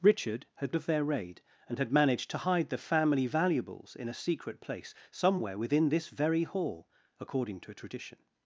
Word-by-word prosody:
"Richard 120 - +4
had 140 -2 -4
of 165 - -3
their 155 -2 +2
raid 125 -13 -3 0.3
and 120 - -5
had 135 -3 -1
managed 145 -4 +4
to - - -2
hide 180 -3 +1
the - - -2
family 150 -5 +3
valuables 160 +6 0
in 120 -3 -7
a 120 - -7
secret 170 -2 -4
place - - -8 0.2
somewhere 180 - +1
within 145 +7 +3
this 160 +1 +1
very 160 +3 +1
hall, 165 - -4 0.3
according 115 -8 -3
to - - -13
tradition." - - -11
150 Hz, 175 wpm, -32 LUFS, 120-165 Hz, 0.3 s, Richard